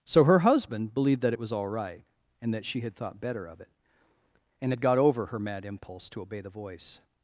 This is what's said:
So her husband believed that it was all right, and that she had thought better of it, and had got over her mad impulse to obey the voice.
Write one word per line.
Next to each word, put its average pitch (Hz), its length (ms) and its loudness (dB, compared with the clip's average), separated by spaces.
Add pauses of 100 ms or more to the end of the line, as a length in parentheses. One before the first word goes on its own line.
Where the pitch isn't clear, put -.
So 160 180 6
her 175 160 8
husband 139 540 2
believed 135 280 2
that 120 120 2
it 117 80 -4
was 113 140 -8
all 101 160 -4
right, 98 340 -6 (380)
and 117 140 -4
that 107 120 -6
she - 140 -6
had 113 160 -8
thought 104 240 -10
better 113 260 -8
of 82 140 -18
it, 92 80 -20 (960)
and 127 100 -2
had 123 120 -2
got 127 160 4
over 127 300 4
her 117 120 -8
mad 101 260 -6
impulse 92 440 -14
to 113 120 -12
obey 101 200 -12
the 98 80 -14
voice. 95 500 -14 (240)